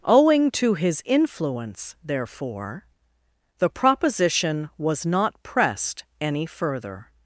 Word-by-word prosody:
Owing 290 Hz, +5 st, +7 dB
to 240 Hz, -3 st, +2 dB
his 175 Hz, -4 st, -1 dB
influence, 145 Hz, -, -1 dB
therefore, 125 Hz, -7 st, -7 dB, 0.7 s
the 180 Hz, -, +3 dB
proposition 175 Hz, -, +2 dB
was 155 Hz, +1 st, -2 dB
not 185 Hz, +6 st, 0 dB
pressed -, -, 0 dB, 0.2 s
any 150 Hz, +1 st, -3 dB
further. 120 Hz, -, -7 dB
160 Hz, 100 wpm, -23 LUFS, 140-220 Hz, 0.7 s, Owing